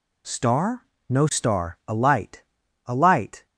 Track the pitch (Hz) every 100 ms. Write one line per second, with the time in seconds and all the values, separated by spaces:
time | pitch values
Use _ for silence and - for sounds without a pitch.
0 | _ _ - - 123 127 196 247 _ _
1 | _ 127 151 - 123 98 85 - - 110
2 | 131 127 - - _ _ _ _ - 123
3 | 175 160 95 - _